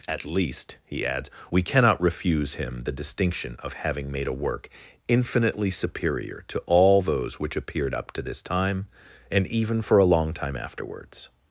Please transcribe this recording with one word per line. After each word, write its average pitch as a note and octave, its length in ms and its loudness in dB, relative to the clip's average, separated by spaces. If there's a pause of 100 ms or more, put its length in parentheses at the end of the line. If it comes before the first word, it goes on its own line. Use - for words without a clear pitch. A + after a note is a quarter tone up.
"At D#2 180 -6
least," E2+ 580 -4
he - 220 -6
adds, C2 240 -4 (220)
"we F#2 100 4
cannot A#2 400 4
refuse D#2+ 540 0
him B1 300 -6
the C#2 80 -2
distinction C#2+ 680 -4
of D2 140 -10
having C#2 400 -6
made C#2 160 -4
a C2 100 -4
work C2+ 300 -4 (400)
infinitely A#2 640 2
superior B1+ 760 -4
to - 200 -4
all F#2+ 340 6
those C2+ 400 -2
which D#2 160 -4
appeared C#2 360 -4
up A#1 200 -8
to C#2 100 -6
this B1+ 180 -8
time F#2+ 460 -2 (420)
and G2 200 2
even A2+ 320 0
for A2 180 4
a G2 80 10
long D#2+ 300 4
time C#2 200 -4
afterwards. - 760 -10 (200)